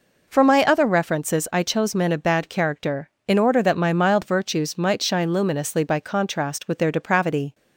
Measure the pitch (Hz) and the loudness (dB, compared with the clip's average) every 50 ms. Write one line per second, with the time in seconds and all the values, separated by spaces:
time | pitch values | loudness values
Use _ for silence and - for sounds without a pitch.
0 | _ _ _ _ _ _ - 269 269 269 277 277 - - 311 320 294 226 185 170 | _ _ _ _ _ _ 2 4 6 6 6 6 4 4 4 2 2 2 2 0
1 | 165 - 165 151 151 - - 156 - - - 180 175 - - 220 220 208 - 190 | 0 0 -4 -4 -2 -2 -2 -2 -2 -2 -2 -2 -2 0 -2 -2 -2 0 0 0
2 | 180 170 165 156 - 170 165 165 165 _ - 190 170 156 147 _ - 156 143 143 | 0 0 0 0 0 0 0 0 -2 _ -4 -2 -2 -2 -2 _ -4 -4 -4 -4
3 | 151 _ _ _ _ - 196 202 220 240 247 254 196 185 170 175 175 170 170 175 | -8 _ _ _ _ 0 2 4 4 4 2 4 2 2 2 2 0 0 2 2
4 | 175 190 202 208 196 - 185 185 190 - - 160 151 151 - - 170 190 208 - | 2 2 2 0 0 -2 -2 -2 -2 -2 -4 -4 -4 -4 -4 -2 -2 -2 -2 -2
5 | - - 190 180 175 165 170 185 202 190 151 143 147 - - 165 156 - 156 151 | -2 -2 -2 -2 0 0 0 0 0 0 -2 -4 -6 -4 -2 -2 -2 0 -2 -4
6 | _ - - 202 196 196 - 170 147 143 147 - - - 165 - 165 160 151 160 | _ -4 -4 -4 -2 -2 -4 -4 -4 -4 -6 -8 -6 -6 -4 -2 -2 -2 -2 -4
7 | - - 190 185 185 170 151 147 139 143 _ _ _ _ _ | -2 0 0 0 0 0 -2 -4 -4 -6 _ _ _ _ _